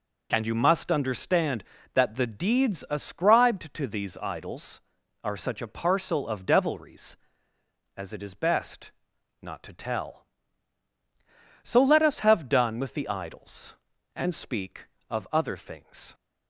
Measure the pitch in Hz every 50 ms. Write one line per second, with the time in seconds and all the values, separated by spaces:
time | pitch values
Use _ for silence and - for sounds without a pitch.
0 | _ _ _ _ _ _ - 110 110 110 113 113 123 147 165 - - - 165 147
1 | 131 131 123 - - - 185 170 160 151 135 107 - _ - - - _ _ 131
2 | 127 113 110 123 127 117 104 101 175 208 240 254 269 247 185 - - - 147 151
3 | - - - - 170 202 220 240 247 247 214 180 - 147 _ - 147 113 104 104
4 | 101 95 - 92 98 101 90 82 78 90 113 147 - - - - _ _ _ _
5 | _ _ _ _ - 110 104 98 - 135 113 - 123 107 _ - - 175 185 196
6 | - - 175 147 - 110 110 95 92 101 151 185 180 175 110 87 80 - - -
7 | - - - _ _ _ _ _ _ _ _ _ _ _ _ _ _ _ _ 101
8 | 98 95 110 92 98 101 90 - - 165 170 131 - - - - - - _ _
9 | _ _ _ _ _ _ _ _ - 90 80 73 - - 90 - - 123 123 107
10 | 78 71 - - _ _ _ _ _ _ _ _ _ _ _ _ _ _ _ _
11 | _ _ _ _ _ _ _ _ _ _ _ _ _ - - 240 269 262 302 311
12 | 311 302 - - - 214 220 180 151 117 143 127 123 113 110 117 135 127 - 160
13 | 127 - 104 98 87 82 - - - - - - - - - _ _ _ _ _
14 | _ _ _ - - 180 165 - - - - 104 95 92 _ - - _ _ _
15 | _ _ 120 110 95 - - 156 151 131 98 87 - - 85 76 73 _ - -
16 | - - - _ _ _ _ _ _